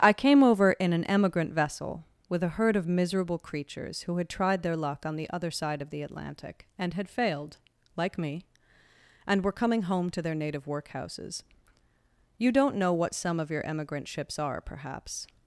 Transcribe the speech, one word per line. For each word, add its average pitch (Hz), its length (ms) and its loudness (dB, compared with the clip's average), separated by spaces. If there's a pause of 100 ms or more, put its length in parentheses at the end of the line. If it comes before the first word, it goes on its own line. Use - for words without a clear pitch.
I 208 100 8
came 277 300 8
over 202 280 8
in 180 220 2
an 170 100 0
emigrant 190 500 2
vessel, 156 520 -4 (240)
with 175 120 0
a 175 140 -2
herd 220 220 2
of 170 100 0
miserable 180 500 0
creatures - 640 -8
who 175 140 -4
had 175 120 -4
tried 190 340 0
their 170 140 0
luck 147 280 -4
on 156 120 -4
the 156 140 -6
other 170 200 -4
side 151 300 -4
of 143 80 -10
the 147 140 -8
Atlantic, - 640 -12 (140)
and 180 140 -2
had 185 160 -6
failed, 160 480 -2 (400)
like 175 200 -2
me, 160 260 -4 (840)
and 196 160 2
were 196 80 2
coming 226 320 0
home 180 280 0
to 175 100 -4
their 160 160 -2
native 147 320 -4
workhouses. - 760 -8 (960)
You 247 140 4
don't 269 240 4
know 185 180 2
what 170 220 0
some 170 240 -2
of 151 100 -6
your 151 160 -4
emigrant 151 400 -6
ships - 320 -8
are, 147 220 -4
perhaps. - 680 -12 (200)